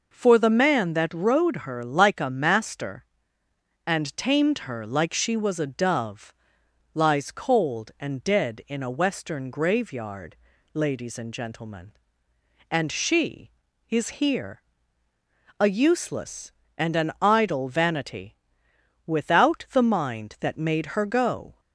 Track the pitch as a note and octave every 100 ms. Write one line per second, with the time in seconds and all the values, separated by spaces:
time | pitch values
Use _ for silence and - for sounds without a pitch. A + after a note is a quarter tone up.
0 | _ _ A#3+ A#3 A3+ A3 C#4+ C#4 F3 D#3+
1 | D#3+ E3 G3+ C#4 F4 G3 - B2 A#2+ D3
2 | G#3 - C#3 C3 D3+ G3+ G#3+ - G#2+ G2
3 | _ _ _ _ _ _ _ _ - D#3+
4 | D3 - A#3+ C#4+ D4 D4 - A#2 G#2+ C3+
5 | E3 - - A3+ G#3 E3+ C#3+ C3 F#3 D#3
6 | A2+ G2+ - _ _ _ _ _ _ D#3
7 | D#3 D3 - - - B3 D#3 A2+ G#2+ _
8 | C#3+ C3+ F#3+ G3+ C3+ A2 - C#3+ B2+ B2+
9 | F#3 - - D3 C3 B2+ D#3+ A3+ A3+ B2
10 | G#2+ G2 E2 _ _ _ _ D#3 D3+ B2+
11 | A#2+ A#2 A#2 A2+ A#2 A2 A2 G2 E2+ _
12 | _ _ _ _ _ _ _ E3 D#3 -
13 | - E4 A3 - - _ _ _ _ A#3
14 | A3+ - C#4+ A#3+ G2 - _ _ _ _
15 | _ _ _ _ _ _ G#3 G3 D4 F4
16 | - B2 - - - _ _ - E3 D#3+
17 | D#3+ - G3 A3 A3 D3 C3 D3 E3+ D#3
18 | A#2+ G2+ G2+ _ _ _ _ _ _ _
19 | - D#3 - E3+ C4 - - C4 A#3 G3
20 | C#3 A2+ G#2+ - C#3+ - D#3 D#3 D#3 -
21 | G#3 B3 A#3+ C3 - - _